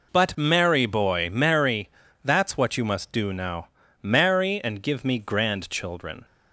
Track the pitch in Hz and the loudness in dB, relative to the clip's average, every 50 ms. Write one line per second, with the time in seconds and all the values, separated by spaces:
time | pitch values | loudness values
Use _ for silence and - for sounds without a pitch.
0 | _ _ - 180 185 180 - - 147 151 165 175 175 175 165 139 123 110 98 107 | _ _ 2 2 2 2 0 -2 2 2 4 4 4 4 4 4 2 2 2 2
1 | 101 95 90 87 85 87 92 120 147 160 160 151 143 131 117 104 101 _ _ - | 2 2 2 0 -2 -2 0 0 2 2 4 2 2 2 0 -2 -6 _ _ -20
2 | _ _ _ _ - 127 147 185 196 - - - 127 113 - 131 117 107 101 92 | _ _ _ _ -2 0 2 2 2 -2 0 0 0 0 0 -2 0 0 0 -2
3 | - _ - 120 104 101 95 92 92 90 87 85 82 _ _ _ _ _ _ _ | -4 _ -4 -2 -2 -2 -4 -4 -4 -4 -6 -6 -8 _ _ _ _ _ _ _
4 | - 101 113 139 170 190 190 185 185 190 202 208 - 117 104 101 98 139 147 123 | -2 2 2 4 4 4 2 0 0 -2 -4 -4 -4 -6 -6 -4 -4 -4 -4 -2
5 | - 135 127 117 101 - 101 101 113 110 104 98 87 - - - - 90 87 87 | -2 -2 -2 -2 -4 -2 0 0 0 0 -2 -4 -6 -8 -8 -8 -6 -8 -10 -8
6 | - 82 78 - - _ _ _ _ _ | -10 -12 -12 -12 -16 _ _ _ _ _